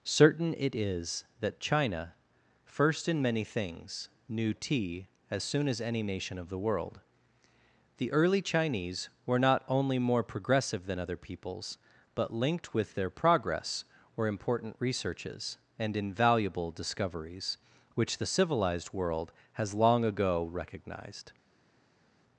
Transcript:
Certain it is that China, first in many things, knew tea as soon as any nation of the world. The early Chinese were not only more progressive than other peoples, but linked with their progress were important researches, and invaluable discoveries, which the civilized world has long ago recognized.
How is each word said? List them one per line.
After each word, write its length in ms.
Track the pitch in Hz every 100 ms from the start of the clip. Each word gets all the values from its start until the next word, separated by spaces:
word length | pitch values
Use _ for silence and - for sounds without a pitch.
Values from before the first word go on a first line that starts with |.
Certain 520 | - - 151 151 165 -
it 160 | 139
is 520 | 110 101 90 85 - - _
that 180 | 104 -
China, 560 | - 151 131 85 85 _ _ _ _ _
first 420 | _ - 147 151 -
in 140 | 160
many 220 | 127 113
things, 640 | 101 120 95 85 92 - - _ -
knew 260 | 110 110
tea 520 | 101 - 143 92 87 98 _ _
as 140 | 101
soon 260 | - 143 143
as 140 | 113
any 220 | 113 117
nation 360 | 107 95 - 92
of 100 | 87
the 100 | 95
world. 420 | 107 95 85 - _ _ _ _ _ _ _ _ _ _
The 140 | -
early 280 | 143 175 196
Chinese 680 | - 165 160 110 87 92 - _ -
were 140 | 123
not 240 | 135 131 -
only 320 | 135 135 131
more 240 | 123 120
progressive 640 | 110 104 95 135 - 101 95
than 120 | 90
other 180 | 87 110
peoples, 640 | - 90 92 95 - - _ _ _
but 180 | - -
linked 400 | 113 135 170 -
with 220 | 113 101
their 160 | - 92
progress 720 | - 165 170 98 80 - - - - _
were 140 | - 110
important 480 | 101 - 120 110 -
researches, 760 | 123 123 92 82 - - - - _ -
and 140 | 110
invaluable 760 | 104 101 95 120 117 98 85 85
discoveries, 840 | 80 85 - 98 82 80 92 - - _ _ _
which 220 | - 113 -
the 100 | 107
civilized 680 | - 180 127 92 87 -
world 380 | 98 87 80 82 _ _
has 220 | - 104
long 280 | 104 113 120
ago 460 | 113 101 98 85 85
recognized. 800 | 87 80 78 - 87 - - - _ _ _ _ _ _ _ _ _ _